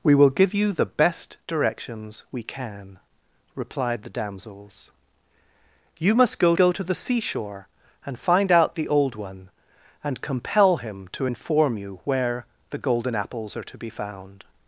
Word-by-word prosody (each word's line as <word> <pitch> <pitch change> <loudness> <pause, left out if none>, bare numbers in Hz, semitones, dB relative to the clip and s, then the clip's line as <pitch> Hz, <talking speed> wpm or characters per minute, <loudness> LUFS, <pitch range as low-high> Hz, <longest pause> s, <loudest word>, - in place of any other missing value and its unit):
"We 145 -3 +7
will 140 -1 +8
give 190 +7 +4
you 205 0 +2
the 165 - +1
best 95 - +1
directions 110 -2 -3
we 125 - -5
can," 100 -6 -10 0.6
replied 120 -4 -3
the - - -12
damsels. 100 0 -9 1.1
"You 200 +7 +3
must 250 0 +5
go 170 -1 +5
go 180 -1 +6
to 180 - -3
the 185 0 -1
seashore 105 - -2 0.4
and 135 -4 -7
find 185 +2 +3
out 170 -1 +5
the 160 - -2
Old 145 -3 +2
One, 95 -3 -11 0.5
and 145 -4 -4
compel 180 - +3
him 95 -5 -10
to 130 - -2
inform 135 0 +1
you 100 -2 -10
where 125 -3 -1 0.2
the 145 - -5
golden 120 -3 -1
apples 110 +1 -5
are - - -6
to - - -14
be 115 - -8
found." 100 -2 -10
125 Hz, 160 wpm, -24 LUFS, 105-160 Hz, 1.1 s, will